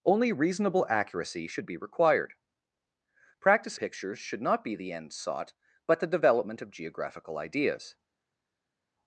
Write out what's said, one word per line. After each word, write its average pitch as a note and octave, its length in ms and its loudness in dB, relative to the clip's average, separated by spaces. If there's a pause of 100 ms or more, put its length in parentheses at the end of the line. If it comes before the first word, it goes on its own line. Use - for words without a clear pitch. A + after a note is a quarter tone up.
Only A3 300 4
reasonable F3+ 560 2
accuracy F2+ 580 -2
should - 180 -8
be F2+ 120 -10
required. C3 560 2 (1040)
Practice G#3+ 380 4
pictures G#2 440 -6
should - 220 -8
not G3+ 240 0
be A2+ 100 -6
the F#2 180 -8
end D#2+ 200 -10
sought, D#2+ 400 -6 (340)
but E3 140 4
the F#3 60 -2
development B2+ 560 2
of G#2+ 80 -14
geographical D#2+ 680 -8
ideas. D#2+ 580 -2 (1120)